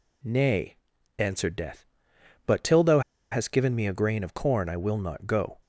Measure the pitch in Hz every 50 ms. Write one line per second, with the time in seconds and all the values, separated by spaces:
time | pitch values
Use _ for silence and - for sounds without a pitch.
0 | _ _ _ _ - 110 117 131 139 135 110 90 - - _ _ _ _ _ _
1 | _ _ _ - 107 101 95 - - 87 85 104 82 76 - - _ _ _ _
2 | _ _ _ _ _ - _ _ _ - 110 - - - 160 165 170 165 156 143
3 | 127 _ _ _ _ _ - 120 113 - - 131 127 131 120 113 107 101 92 -
4 | 107 107 110 110 95 82 _ - - 147 131 107 90 82 85 87 90 104 107 107
5 | 98 85 78 - - 104 113 107 90 - - - _